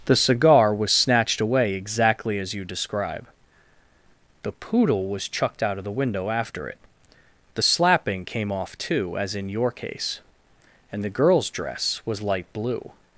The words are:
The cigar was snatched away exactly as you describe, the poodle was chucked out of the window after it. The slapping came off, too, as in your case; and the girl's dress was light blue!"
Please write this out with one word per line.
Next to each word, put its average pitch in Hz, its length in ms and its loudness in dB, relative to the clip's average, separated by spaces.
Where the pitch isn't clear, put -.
The 135 100 6
cigar 120 580 6
was 104 180 0
snatched - 500 2
away 113 320 2
exactly 107 680 0
as 92 140 -6
you 98 120 -8
describe, 92 640 -6
the 107 80 -4
poodle 127 560 2
was 98 200 -6
chucked - 340 -4
out 101 160 -2
of 95 60 -8
the 101 80 -6
window 104 380 -2
after 110 380 -4
it. - 120 -12
The 113 80 0
slapping 110 640 2
came 107 260 -4
off, 95 260 -6
too, 95 400 -2
as 98 180 -4
in 98 140 -6
your 113 220 0
case; - 500 -8
and 104 100 -4
the 104 60 -4
girl's 147 400 2
dress - 560 -6
was 107 160 -4
light 98 320 -2
blue!" 113 400 -4